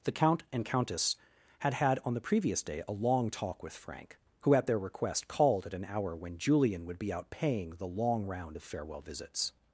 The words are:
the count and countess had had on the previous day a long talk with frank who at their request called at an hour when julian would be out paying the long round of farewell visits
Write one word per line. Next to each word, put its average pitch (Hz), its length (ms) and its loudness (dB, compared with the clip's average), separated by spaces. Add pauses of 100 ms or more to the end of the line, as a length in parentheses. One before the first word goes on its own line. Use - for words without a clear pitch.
the - 80 0
count 160 420 4
and 117 120 -2
countess - 520 0 (420)
had 135 140 0
had 131 320 4
on 120 100 0
the 117 60 -2
previous 175 420 0
day 78 240 -6
a 101 60 -4
long 117 380 2
talk - 320 -6
with 82 100 -10
frank - 440 -14 (260)
who 143 120 8
at 127 120 4
their 113 120 2
request 95 480 -4
called 120 400 4
at - 60 -6
an 92 120 -6
hour 98 300 -2
when 85 220 -8
julian 113 480 4
would 87 140 -8
be 101 140 -2
out 87 180 -6
paying 107 400 -2
the 87 160 -8
long 110 380 0
round 87 340 -6
of 80 80 -10
farewell 76 380 -8
visits - 520 -8 (200)